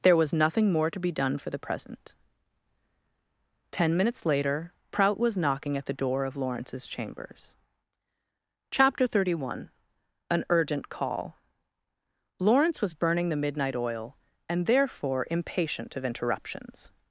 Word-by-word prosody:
There 180 -2 +8
was 160 -1 +2
nothing 165 +7 +4
more 160 -1 +2
to 190 - -8
be 180 -1 0
done 135 -3 0
for - - -8
the - - -5
present. - - -8 1.6
Ten 165 -1 +2
minutes 205 +5 +1
later 145 +3 0 0.2
Prout 200 0 +3
was 235 -3 +1
knocking 145 -3 0
at 140 - -7
the 140 - -3
door 135 0 -1
of 135 - -6
Lawrence's 130 -1 -5
chambers. - - -9 1.2
CHAPTER 270 -1 +5
thirty 185 - +1
one. 130 - -6 0.6
AN 170 - +2
URGENT 160 -4 +1
CALL. - - -4 1.0
Lawrence 270 - +4
was 190 -6 -1
burning 170 +2 +1
the 160 - 0
midnight 145 -2 -1
oil, 120 +1 -4 0.3
and 175 +1 0
therefore 170 - +2
impatient 170 -1 -2
of 130 -1 -5
interruptions. 120 -1 -5
160 Hz, 135 wpm, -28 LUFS, 135-185 Hz, 1.6 s, There